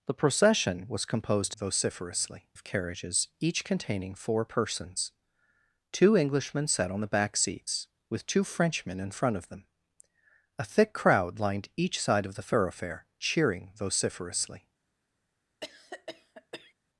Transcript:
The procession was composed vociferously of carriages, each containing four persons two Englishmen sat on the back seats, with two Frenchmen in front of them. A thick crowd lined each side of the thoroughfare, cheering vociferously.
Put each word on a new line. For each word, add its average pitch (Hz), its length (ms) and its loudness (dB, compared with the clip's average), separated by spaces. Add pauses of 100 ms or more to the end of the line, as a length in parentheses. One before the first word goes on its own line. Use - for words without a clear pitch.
The 139 60 -2
procession 131 720 4
was 107 180 -4
composed 107 520 0
vociferously - 960 -4
of - 120 -20
carriages, 90 640 -4 (120)
each 165 240 0
containing 95 500 -4
four 110 300 0
persons - 680 -4 (800)
two 208 240 8
Englishmen 143 520 2
sat 92 240 2
on 98 80 -2
the 104 140 -2
back 104 220 2
seats, - 520 -4 (220)
with 110 180 -4
two 196 160 2
Frenchmen 151 560 -2
in 98 100 -4
front 117 260 0
of 87 120 -8
them. 101 180 -14 (920)
A 131 80 -6
thick - 280 4
crowd 107 480 4
lined 101 360 -2
each 180 240 -2
side 104 260 2
of 98 100 -10
the - 80 -10
thoroughfare, 87 640 -2 (120)
cheering 95 580 -2
vociferously. 95 920 -4 (2250)